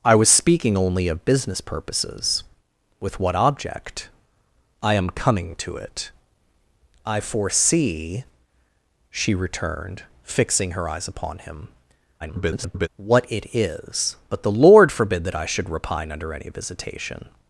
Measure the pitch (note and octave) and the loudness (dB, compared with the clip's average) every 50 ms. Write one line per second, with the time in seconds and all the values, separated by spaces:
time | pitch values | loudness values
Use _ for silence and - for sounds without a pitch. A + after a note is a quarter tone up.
0 | - A#2+ A2+ A2 A2 - - - - E3+ F3 E3 - A#2 G2+ F#2+ F#2+ F#2 F2+ F#2 | 6 6 6 6 8 6 6 6 6 4 4 4 4 2 2 2 2 2 2 0
1 | F2+ F2 D#2+ D#2+ _ - C3+ C3+ - - F#2 - - - - D#2 - - - - | 0 0 -2 -2 _ 2 2 2 0 -4 -8 -8 -8 -6 -8 -8 -8 -6 -6 -4
2 | - - - - - - - - - - _ _ _ _ _ _ _ _ _ _ | -6 -6 -8 -6 -4 -2 -2 -4 -6 -10 _ _ _ _ _ _ _ _ _ _
3 | G2 G2 - - F#2+ F2+ F2 F2+ A2+ C#3+ C#3+ - - - - - - - - - | -8 -6 -2 0 0 0 2 4 2 2 2 0 -10 -10 -10 -10 -14 -14 -14 -14
4 | - - _ _ _ _ _ _ _ _ _ _ _ _ _ _ - G#2+ G#2+ G2+ | -16 -16 _ _ _ _ _ _ _ _ _ _ _ _ _ _ 0 2 2 2
5 | F2+ F#2 - - - C3+ A2+ F#2+ F2 F2 E2 - - F2+ - - - - _ - | 2 -2 -4 0 0 2 2 2 -2 -8 -10 -10 -10 -10 -8 -10 -12 -10 _ -12
6 | - - _ _ _ _ _ _ _ _ _ _ _ _ _ _ _ _ _ _ | -12 -12 _ _ _ _ _ _ _ _ _ _ _ _ _ _ _ _ _ _
7 | _ A2 G#2+ G#2+ - - - A2 G2+ F#2 - - - - - E3+ D3+ A2+ D#2+ D#2 | _ -4 -4 -4 -4 -2 -4 -2 -2 0 2 2 2 4 2 2 0 0 -2 -4
8 | D#2+ E2 F2+ B2 - _ _ _ _ _ _ _ _ _ _ _ _ _ _ _ | -8 -8 -8 -8 -10 _ _ _ _ _ _ _ _ _ _ _ _ _ _ _
9 | _ _ - - - - G#2 F2+ F#2 F2 - - - D#2+ D#2+ D2+ D#2 F#2 F#2 - | _ _ -8 -4 -2 0 0 0 -2 -6 -6 -6 -6 -6 -6 -8 -10 -10 -12 -14
10 | - _ _ _ _ - - - B2 - - - G2 F2+ F2 F#2 E2+ D#2+ D#2 D#2+ | -16 _ _ _ _ -4 0 0 0 2 0 -2 -2 -2 -4 -4 -4 -4 -6 -6
11 | - - - - - D#2 D#2 - - D#2+ D#2+ D#2 - - _ _ _ _ _ _ | -8 -10 -10 -8 -10 -10 -10 -12 -16 -16 -14 -14 -16 -18 _ _ _ _ _ _
12 | _ _ _ _ D#2+ D#2 F2 G2 F2 E2 D#2+ - - F#2 - F#2 G2+ - _ - | _ _ _ _ -14 -10 -8 -4 -4 -2 -4 -4 -8 -8 -4 -4 -4 -4 _ -14
13 | G2 G#2 A#2+ B2+ - - A#2 G2+ - - - A#2+ G#2+ E2+ D2+ - - - - - | 0 2 2 2 4 0 -8 -8 -6 -2 0 0 0 0 -2 -8 -14 -10 -6 -6
14 | - - - - _ _ G2 - - G#2+ G2+ A2+ C#3 F3 G#3 G#3+ F#3+ C#3 - - | -6 -6 -6 -10 _ _ -8 -4 -2 -2 2 8 10 10 12 10 10 8 4 -2
15 | A2+ G2+ F#2 F2+ E2 F2+ - D#2 D#2 - - - F2+ F2 D#2+ D#2 - - E2+ D#2 | -2 0 0 -4 -4 -4 -6 -6 -6 -4 -4 -4 -4 -4 -6 -8 -4 -4 -4 -6
16 | D#2 D2+ D2+ D#2+ D#2+ D#2+ D#2 D2 D2 D2+ - - - - - - - - - - | -4 -8 -10 -10 -8 -10 -10 -10 -12 -12 -12 -10 -10 -10 -12 -10 -12 -12 -12 -10
17 | - - - - - - _ _ _ | -12 -10 -10 -12 -14 -18 _ _ _